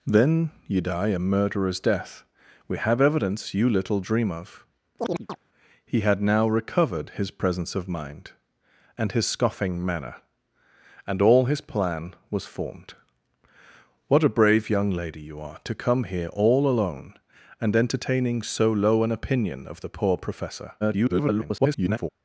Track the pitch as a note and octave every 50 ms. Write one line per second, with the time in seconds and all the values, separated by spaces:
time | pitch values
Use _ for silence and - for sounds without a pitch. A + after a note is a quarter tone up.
0 | _ - G#2 G#2 B2 D3+ E3 E3 E3 D3+ - - _ - G#2 F#2 E2+ F#2 F2 F2
1 | G2 G#2+ G2 F2 F2+ F#2+ G2 G2 G2+ G2+ - G#2 F#2+ F#2 F#2 - - A#2 G2+ F2
2 | - - - - _ _ _ _ _ - - _ _ - F#2+ E2 - G#2+ A#2+ B2
3 | C#3 D3 D#3 D3+ A2+ F#2+ G2 G#2+ - - - G2 A#2 B2 A2 F#2+ F#2+ - G#2+ G2+
4 | F2+ - A2 A#2 A#2 G2+ E2 E2 F2+ - - - - _ _ _ _ _ _ _
5 | - - - E3+ G2+ - - _ _ _ _ _ _ _ _ _ _ _ - A2+
6 | G2+ G#2+ G2+ F#2+ G2+ G#2 G#2+ A2 A2 A2 A2 A2+ A2 - - F3 E3+ B2+ F#2+ D#2
7 | D2+ - - - G2+ G2 _ - - F#2 F2 F2+ E2+ - - G2 F2 F#2 F2 D#2+
8 | D2+ C#2+ D2 D#2+ - - - _ _ _ _ _ _ _ _ _ _ _ _ -
9 | A2+ G#2 - A#2+ G#2 - - - B2 A2 - - G#2 F#2 F2+ F2 F2+ F#2 F2 E2
10 | C2+ A#1 - - _ _ _ _ _ _ _ _ _ _ _ _ _ - - -
11 | _ - G2 F#2 G2 G#2+ A#2+ B2+ B2+ A#2 - - - - - G#2+ F#2 F2+ E2 D#2+
12 | D#2+ F2+ - _ _ _ - G2 - - - - E2+ C2 - - - - - _
13 | _ _ _ _ _ _ _ _ _ _ _ - - - - - _ _ _ _
14 | _ _ C3 D#3 D#3 C3 A2 A#2 A2 G#2 G#2+ A2 G#2+ - G#2+ G2+ G2+ G2+ F#2 F2
15 | F2 E2 D#2 D#2 D2+ D2+ D2+ D2+ D2+ D2 D2+ - _ - A2+ - - B2+ B2 C3
16 | A2+ E2+ F#2 F2 E2+ E2 - G2+ G#2 A2+ B2 C#3 C#3+ C#3 B2+ A#2 G2+ F2+ D2 C2+
17 | - G2 - - _ _ _ - - - - _ A#2+ G#2+ G2+ A2+ B2 A#2+ - B2
18 | - - C3 B2+ B2+ A#2+ A#2+ A#2 G#2+ - - - A2 A2+ A2 G2+ G2+ G#2+ A2+ A2
19 | A2+ A2+ A#2 A2 - - C3+ B2+ A2 F2+ C2+ C2 C#2 D#2+ E2+ - - - - -
20 | A2 G2 F2+ F2 - - - - F#2 E2 - - - C#2+ - _ G#2+ G#2+ G#2 G2
21 | A2+ B2+ - F3+ D3 D3 G2+ G#2+ - - G2+ - B2+ C#3+ C#3+ - C#3+ C3 F#2+ -
22 | F2+ D#2+ _ _